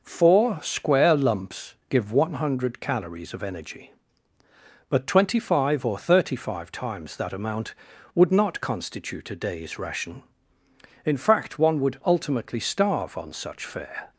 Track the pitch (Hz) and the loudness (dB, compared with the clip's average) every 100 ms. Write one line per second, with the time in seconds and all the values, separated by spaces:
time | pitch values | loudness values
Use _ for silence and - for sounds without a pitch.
0 | - - 170 190 240 160 - - - 135 | -16 4 6 8 4 -2 -6 -4 2 4
1 | 160 151 131 104 95 - - _ _ 131 | 6 6 4 2 -4 -12 -16 _ _ 0
2 | 101 120 165 139 151 127 123 120 - 123 | 2 2 2 -2 -2 0 -2 -4 -4 -4
3 | 87 85 87 98 101 90 76 - - _ | -4 -10 -10 -8 -6 -8 -10 -16 -18 _
4 | _ _ _ _ _ _ - _ _ 139 | _ _ _ _ _ _ -20 _ _ -2
5 | 135 185 196 - - 156 135 147 123 98 | 4 4 4 -2 2 2 2 0 -2 -4
6 | - 180 - 131 - 92 87 - 123 98 | 4 4 4 -6 -6 -6 -8 -8 -6 -8
7 | 78 - 92 98 110 110 113 - - - | -10 -6 -6 -4 -4 -4 -6 -12 -20 -20
8 | - - 175 190 208 - - 101 - 101 | -6 4 4 6 2 -2 -4 -4 -6 -10
9 | - 80 - 95 104 85 80 - 87 80 | -10 -10 -10 -6 -6 -6 -8 -8 -8 -6
10 | 85 104 _ _ _ _ _ _ - _ | -8 -12 _ _ _ _ _ _ -20 _
11 | - 139 - 208 - - 160 156 135 - | -4 0 2 2 0 2 2 4 0 0
12 | - 175 - 127 - 117 - - 202 143 | 0 0 2 -4 -2 -6 -4 0 2 2
13 | 85 80 80 78 - - - - 71 - | -2 -8 -10 -10 -10 -10 -10 -10 -8 -12
14 | - | -12